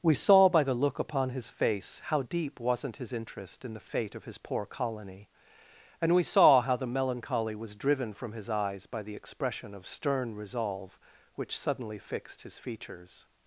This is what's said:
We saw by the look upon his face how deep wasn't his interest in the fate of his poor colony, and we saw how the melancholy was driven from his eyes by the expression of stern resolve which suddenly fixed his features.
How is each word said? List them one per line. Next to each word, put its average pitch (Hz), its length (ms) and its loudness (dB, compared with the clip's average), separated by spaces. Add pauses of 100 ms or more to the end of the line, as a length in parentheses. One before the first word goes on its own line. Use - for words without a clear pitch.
We 160 120 6
saw 190 340 8
by 165 140 4
the 135 100 0
look 131 240 0
upon 135 320 -2
his 123 200 -6
face 107 560 -2
how 143 180 0
deep 151 400 -4
wasn't 120 380 -2
his 113 140 -6
interest 113 520 -8
in 113 100 -8
the 107 60 -10
fate 117 340 -4
of 110 120 -12
his 110 120 -10
poor 117 260 -4
colony, 104 640 -6 (720)
and 165 140 4
we 180 80 6
saw 156 380 8
how 123 160 2
the 123 100 -4
melancholy 123 720 -2
was 104 180 -8
driven 127 380 0
from 107 200 -8
his 110 160 -8
eyes 101 380 -2
by 113 160 -6
the 104 140 -8
expression 117 580 -6
of 98 140 -10
stern 127 480 -2
resolve 101 600 -4 (380)
which - 240 -4
suddenly 113 400 -4
fixed - 440 -8
his - 160 -12
features. 95 680 -10 (200)